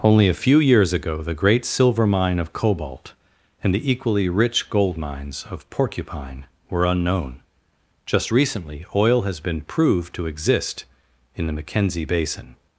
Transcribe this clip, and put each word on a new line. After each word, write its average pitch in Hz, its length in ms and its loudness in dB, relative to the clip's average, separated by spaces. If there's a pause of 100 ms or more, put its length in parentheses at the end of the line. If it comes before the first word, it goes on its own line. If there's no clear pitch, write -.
Only 107 240 8
a 90 60 4
few 135 260 4
years 113 340 4
ago 80 280 -4
the 82 140 -4
great 104 280 2
silver 117 440 2
mine 92 320 2
of 80 140 -6
Cobalt 80 600 -4 (500)
and 95 100 2
the 113 180 -2
equally 101 380 0
rich 110 380 0
gold 98 300 0
mines 71 540 -8
of - 180 -12
Porcupine 69 760 -6 (240)
were 87 160 2
unknown. 87 540 0 (680)
Just - 260 0
recently 85 540 -2 (100)
oil 113 280 4
has 90 180 -6
been 82 180 -2
proved 98 560 0
to 85 100 -4
exist 82 600 -2 (500)
in 82 120 -4
the 78 40 -4
Mackenzie 85 540 -2
basin. 80 500 -4 (220)